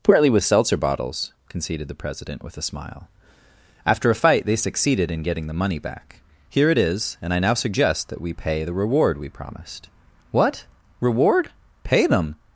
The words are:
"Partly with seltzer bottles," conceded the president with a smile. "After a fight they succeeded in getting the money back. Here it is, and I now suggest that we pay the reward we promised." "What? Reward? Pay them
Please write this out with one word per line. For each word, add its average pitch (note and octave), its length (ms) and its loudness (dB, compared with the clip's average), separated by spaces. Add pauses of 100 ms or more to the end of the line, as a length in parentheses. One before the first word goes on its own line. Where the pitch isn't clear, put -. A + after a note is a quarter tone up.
"Partly D3+ 280 6
with G#2 120 4
seltzer G#2+ 340 2
bottles," C2 540 -4 (160)
conceded D#2 400 -6
the C#2+ 80 -10
president D2 480 -10
with - 140 -14
a E2 60 -8
smile. - 440 -12 (800)
"After A2+ 240 2
a A2 60 4
fight D3 320 2
they G#2+ 80 2
succeeded G2 560 0
in D#2+ 100 -4
getting E2 240 -4
the D#2 80 -6
money F2+ 240 -2
back. - 440 -12 (280)
Here D3 220 4
it D3 80 4
is, F#2+ 420 0
and F2 100 -4
I F2+ 60 2
now F#2+ 160 2
suggest A2+ 560 0
that - 120 -10
we E2+ 120 -6
pay D#2+ 300 -2
the E2+ 100 -6
reward G#2 460 0
we C#2+ 100 -10
promised." - 600 -16 (420)
"What? G3 340 0 (340)
Reward? C#3+ 520 2 (320)
Pay G#3 240 2
them E2+ 300 0 (180)